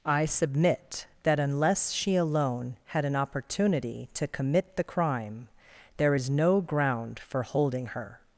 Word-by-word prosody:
I 150 0 +3
submit 155 +2 +1 0.2
that 155 -2 +3
unless 145 +6 +2
she 195 -2 +1
alone 140 -7 0
had 155 -3 -1
an 140 0 -1
opportunity 140 - -1
to 150 - -2
commit 175 +8 -1
the 180 - 0
crime 125 -10 -3 0.5
there 145 -1 +4
is 135 -2 0
no 165 +8 +4
ground 135 -8 -1
for 130 -2 -4
holding 125 0 -1
her. 100 - -10
145 Hz, 145 wpm, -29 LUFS, 130-160 Hz, 0.5 s, there